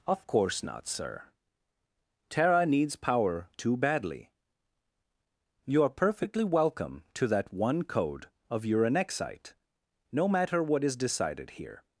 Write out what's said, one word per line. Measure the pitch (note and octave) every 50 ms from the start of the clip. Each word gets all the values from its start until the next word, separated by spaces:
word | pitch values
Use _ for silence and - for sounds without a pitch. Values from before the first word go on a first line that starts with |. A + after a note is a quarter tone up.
| _
"Of | - F#3+ - -
course | - - A2+ G2 F#2 - - -
not, | D#2 A1 A#1 _
sir. | - - - D#2+ B1 G1+ - - _ _ _ _ _ _ _ _ _ _ _ _ _ _ _ _ _ _ _ _ _
Terra | - D#3 D#3 F3+ F3 F3 F3
needs | D#3+ C#3 C#3 D3+ D3 -
power | - - - B2 B2 G#2+ F#2+ E2+ E2+ F2 _ _
too | - - A#2 B2
badly. | B2 C3+ C#3+ D#3 D3 G#2 E2+ C#2+ A#1 A1+ _ _ _ _ _ _ _ _ _ _ _ _ _ _ _ _ _ _ _ _ _ _ _ _ _ _ _ _
You | - C3+ D3+ D3
are | C3+
perfectly | - - F3+ G3+ G#3+ - A#3 G#3+ - A3 A3+
welcome | G3 E3 D#3+ D#3 D#3+ - - E2+ C#2 C2 D2 - _ _
to | - C3
that | A2 G#2+ G2+ G2 - -
one | F#2 G#2 A#2+ C#3+ E3+ E3+
code | - - A#2 F2 D2+ C#2+ C2+ - - _ _ _ _
of | A#2 A2+ A2
uranexite, | A2 G#2+ A2 A2+ A#2 C3+ F3+ F#3+ - - - E2+ A#1+ G1+ - - - - _ _ _ _ _ _ _ _ _ _ _
no | - C#3 F3
matter | G3+ G3 F3+ F3+ F3 F3+ E3+ E3
what | D3+ D3+ C#3 C#3+
is | C#3+ B2+
decided | B2 B2+ A#2+ - - F#2 D#2 D2+ C#2+ C2+ -
here." | - - D2+ A1 G#1 - _ _ _ _